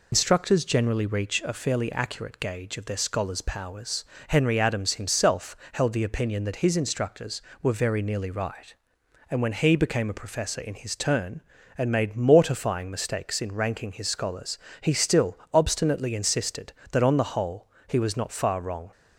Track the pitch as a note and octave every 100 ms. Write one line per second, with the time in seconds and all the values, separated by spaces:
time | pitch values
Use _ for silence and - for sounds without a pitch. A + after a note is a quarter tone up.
0 | _ - - F3+ - F#3+ - C3 A#2 A2
1 | G#2+ G#2 G2+ - D#4 A#2 - B2 A#2 -
2 | B2 - A2 - G#2 F2+ F#2+ - G2+ G2
3 | - A2+ G2 F#2 - G2+ F#2 G2+ A#2 -
4 | - - - D#3 B2+ A2+ A2 G#2 F#2+ -
5 | G2 - F#3 G#2 - - - - B2+ A2+
6 | G#2+ - A#2+ G#2 G2+ F#2+ F3+ E3+ C3+ -
7 | G2+ - A2 - - - C3+ A2 A#2+ A2
8 | G#2 G#2 F#2+ G2 F#2+ - - - _ _
9 | _ _ _ B2+ A#2 G#2+ D#3 D#3+ D#3 B2
10 | A2 G2+ - - G#2 - A2 G2 G2+ -
11 | - C#3 F#2 D#3+ _ - - - A#2+ A2+
12 | G#2+ A2 B2 D#3+ E3 B2+ - F2+ F#2 F#2
13 | - G2 - - A2 G2+ A2 A2+ G#2+ -
14 | G#2 - G#2 F2+ - - - - - C#3+
15 | - F3 G2 - - D#3+ D#3 - D#3+ C#3
16 | B2+ A2 G2+ B2 - - - - - B2
17 | B2 C#3+ A#2 - F2+ F#2+ _ _ - C3
18 | A2+ G2+ A2 - A2 F#2 F2+ F2 E2+ _
19 | _